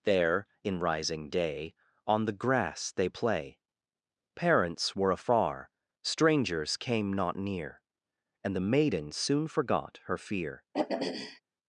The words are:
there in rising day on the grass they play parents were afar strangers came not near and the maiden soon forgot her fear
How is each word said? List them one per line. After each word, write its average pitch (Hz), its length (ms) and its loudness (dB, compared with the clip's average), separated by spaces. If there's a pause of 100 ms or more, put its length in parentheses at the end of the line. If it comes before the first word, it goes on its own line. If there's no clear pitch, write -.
there 92 440 4 (160)
in 95 160 -2
rising 80 500 -2
day 80 460 -2 (320)
on 110 180 2
the 107 120 -2
grass 117 560 0
they 92 160 0
play 82 500 -2 (800)
parents 107 580 2
were 95 160 4
afar 87 600 0 (320)
strangers 107 760 2
came 107 360 -2
not 95 220 0
near 92 460 -6 (640)
and 98 100 -2
the 95 140 0
maiden 107 420 2
soon 147 380 -2
forgot 107 560 -2
her 92 120 -2
fear 80 460 -6 (1080)